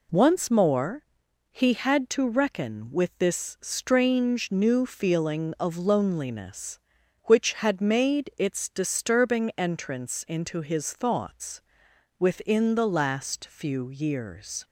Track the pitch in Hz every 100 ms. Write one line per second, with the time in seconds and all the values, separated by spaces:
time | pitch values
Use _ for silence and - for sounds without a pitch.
0 | _ 165 277 359 - 226 175 131 143 285
1 | _ _ _ _ _ - 254 233 254 285
2 | 254 - 254 226 277 - 127 107 113 151
3 | 180 _ 180 165 - - - - - 254
4 | 254 254 247 240 - 190 214 247 254 -
5 | 190 170 156 156 160 - 175 170 180 208
6 | 202 170 131 110 95 - - - _ _
7 | _ _ - 226 - - 220 185 208 226
8 | 269 285 277 - 196 - - - 185 -
9 | - 233 247 233 226 - 175 165 - 131
10 | 123 - - 165 165 175 151 160 - -
11 | 247 175 98 _ - - _ _ _ _
12 | _ _ 180 - - 220 226 226 226 170
13 | 139 135 - - - - 156 135 123 135
14 | 151 139 110 87 - - -